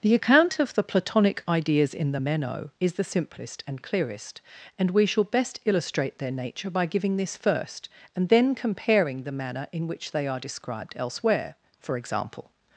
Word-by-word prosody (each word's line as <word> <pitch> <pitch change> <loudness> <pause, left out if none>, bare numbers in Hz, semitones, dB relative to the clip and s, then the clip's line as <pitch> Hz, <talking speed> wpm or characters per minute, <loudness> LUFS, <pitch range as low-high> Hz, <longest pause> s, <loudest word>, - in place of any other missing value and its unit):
The 220 +1 +6
account 295 +10 +7
of 295 -4 0
the 210 - +3
Platonic 200 +1 +2
ideas 155 -4 +2
in 150 -4 -2
the 140 - -2
Meno 145 +1 -3
is 180 -2 +1
the 195 - -1
simplest 180 -3 -6
and 135 -2 -8
clearest, 120 - -4 0.4
and 185 -1 +1
we 210 +1 +5
shall 210 +2 +3
best 245 +5 -1
illustrate 170 -8 0
their 130 -2 -4
nature 130 +9 -6
by 180 -1 0
giving 195 +3 -1
this 190 -2 -3
first - - -2 0.3
and 185 -1 -1
then 245 +4 +6
comparing 200 - +1
the 145 - -7
manner 135 0 -6
in 165 -1 -4
which - - -7
they 145 -2 -2
are 130 -1 -3
described 125 -4 -9
elsewhere, 125 - -1 0.3
for - - -4
example,. - - -6
175 Hz, 180 wpm, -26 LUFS, 140-205 Hz, 0.4 s, account